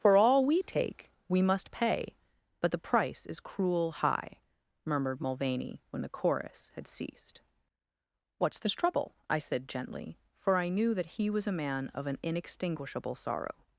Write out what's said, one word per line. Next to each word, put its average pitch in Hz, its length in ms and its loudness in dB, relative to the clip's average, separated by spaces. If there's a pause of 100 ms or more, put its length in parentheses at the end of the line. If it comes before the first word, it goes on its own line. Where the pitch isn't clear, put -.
"For 196 160 8
all 247 280 8
we 320 180 2
take - 480 -4 (180)
we 185 140 4
must 190 260 2
pay; - 460 -2 (440)
but 175 120 2
the 170 80 -2
price 147 480 0
is 165 120 -10
cruel 175 520 0
high," - 480 -2 (440)
murmured 139 380 -2
Mulvaney 131 720 -4
when 135 100 -6
the 135 80 -6
chorus - 640 -2
had - 140 -12
ceased. - 540 -12 (1000)
"What's - 180 0
this - 160 -2
trouble?" - 400 0 (160)
I 156 80 2
said 131 320 -4
gently, - 480 -8 (160)
for - 220 2
I 175 140 0
knew 214 260 2
that 180 260 -4
he 208 80 2
was 208 180 0
a 202 60 0
man 139 360 -2
of 143 180 -6
an 139 160 -2
inextinguishable 160 920 -4
sorrow. - 520 -6 (120)